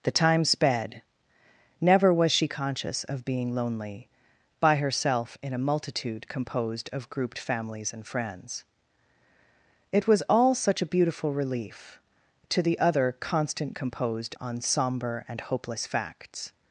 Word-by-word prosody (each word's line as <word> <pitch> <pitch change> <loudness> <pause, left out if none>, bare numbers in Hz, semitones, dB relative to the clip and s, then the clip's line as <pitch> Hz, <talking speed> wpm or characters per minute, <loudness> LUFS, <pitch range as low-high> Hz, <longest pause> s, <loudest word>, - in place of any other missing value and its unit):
The - - +1
time 160 -1 +5
sped; 135 -7 +2 0.8
never 185 +2 +7
was 165 -1 +4
she 160 +4 +4
conscious 140 -2 -4
of 135 -3 -7
being 125 -2 -2
lonely, 110 -4 -5 0.5
by 155 -1 +6
herself 130 -4 0
in 140 -2 -6
a - - -3
multitude 135 -4 -3
composed 115 -3 -4
of 135 -2 -8
grouped 130 -3 -5
families 110 -1 -4
and 110 -1 -13
friends. 110 -7 -6 1.3
It 200 +1 +2
was 215 -3 +6
all 255 +4 +6
such 200 -6 +1
a - - +1
beautiful 165 -3 +1
relief 130 -7 -6 0.5
to - - +3
the 170 -1 0
other 135 -7 +3
constant 150 -2 -2
composed 115 -3 -4
on 120 -1 -6
somber 125 -3 -1
and 115 -1 -7
hopeless 120 -3 -4
facts! - - -6
130 Hz, 135 wpm, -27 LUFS, 120-160 Hz, 1.3 s, never